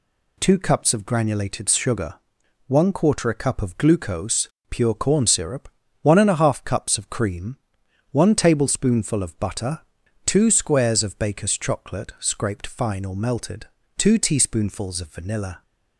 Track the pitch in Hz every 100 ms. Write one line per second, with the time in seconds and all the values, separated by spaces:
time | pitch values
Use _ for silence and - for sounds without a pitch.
0 | _ _ _ _ - 190 - 135 - 117
1 | 98 117 110 104 98 - 101 - - 104
2 | 78 - _ _ _ _ _ 135 190 -
3 | 156 127 120 104 131 - 98 - 151 170
4 | - 85 104 - - _ _ - 117 107
5 | - 156 113 - 85 131 - _ _ _
6 | 147 170 208 156 156 - - 123 - -
7 | 104 - 110 85 98 135 _ _ _ _
8 | _ 135 190 220 170 151 139 - 131 120
9 | 104 107 90 _ 98 - 123 156 _ _
10 | _ _ - 185 220 - - 143 117 110
11 | 104 - 107 101 104 - - 110 - 95
12 | - - - - 104 104 - - 117 98
13 | 95 95 113 117 - 95 - _ _ -
14 | 196 220 - 143 - 113 104 - 95 87
15 | 87 - 90 110 95 85 _ _ _